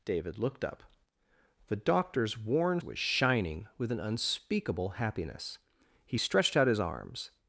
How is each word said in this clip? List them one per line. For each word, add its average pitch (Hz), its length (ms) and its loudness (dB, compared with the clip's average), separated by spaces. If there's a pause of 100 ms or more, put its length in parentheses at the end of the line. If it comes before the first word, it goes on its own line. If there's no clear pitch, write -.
David 85 320 -2
looked 127 260 -2
up. - 200 -8 (840)
The 110 80 0
doctor's 135 640 0
worn 160 440 0
was - 160 -10
shining 101 720 0 (100)
with 120 140 -2
an 110 80 -2
unspeakable 107 880 -2
happiness. 92 680 -6 (480)
He 123 120 -2
stretched - 400 2
out 135 120 6
his 107 120 4
arms. 73 500 -6 (180)